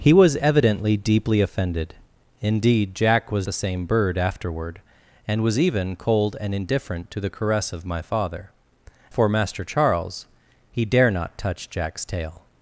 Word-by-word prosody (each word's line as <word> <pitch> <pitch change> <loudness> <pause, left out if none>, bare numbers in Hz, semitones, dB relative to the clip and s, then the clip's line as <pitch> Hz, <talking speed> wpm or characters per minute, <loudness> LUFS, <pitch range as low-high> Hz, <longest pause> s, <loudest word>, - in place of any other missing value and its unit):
He 150 - +8
was 180 -5 +8
evidently 115 -9 +3
deeply 110 +1 +2
offended; 90 -4 -2 0.5
indeed, 105 -2 +2
Jack 110 +3 +3
was 100 -2 -2
the 100 - -4
same 90 -3 -3
bird 100 -3 +1
afterward, 85 -3 -4 0.5
and 110 +1 -1
was 115 +1 +1
even 95 - +1
cold 105 +1 +1
and 100 -1 -3
indifferent 95 -3 -4
to 105 - -7
the 100 -1 -3
caress 105 -1 -1
of 85 0 -10
my 85 -2 -5
father; 90 -2 -4 0.6
for 115 - +2
"Master 105 -2 -1
Charles," - - 0 0.4
he 115 - -1
dare 125 +2 +5
not 85 -4 -5
touch - - -6
Jack's - - -5
tail. 80 -2 -8
105 Hz, 155 wpm, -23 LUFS, 90-110 Hz, 0.6 s, He